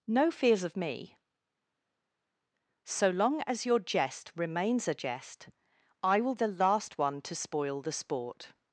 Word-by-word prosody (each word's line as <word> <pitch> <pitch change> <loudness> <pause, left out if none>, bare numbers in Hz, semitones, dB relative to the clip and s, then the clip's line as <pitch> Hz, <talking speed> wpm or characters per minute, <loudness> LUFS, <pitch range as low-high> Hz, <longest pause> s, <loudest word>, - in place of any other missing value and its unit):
"No 270 +9 +4
fears 230 - +4
of 170 -2 -5
me. 180 -4 -6 1.7
So 195 -2 +2
long 230 +11 +2
as 250 -1 -2
your 240 -1 +4
jest 135 - -2
remains 175 +8 0
a - - +2
jest, - - -8 0.5
I 195 +2 +5
will 260 +3 0
the 230 -2 0
last 200 +2 +2
one 140 -1 0
to 170 - -8
spoil 145 -4 -3
the 160 - -5
sport." 120 -4 -6
195 Hz, 145 wpm, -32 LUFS, 160-235 Hz, 1.7 s, I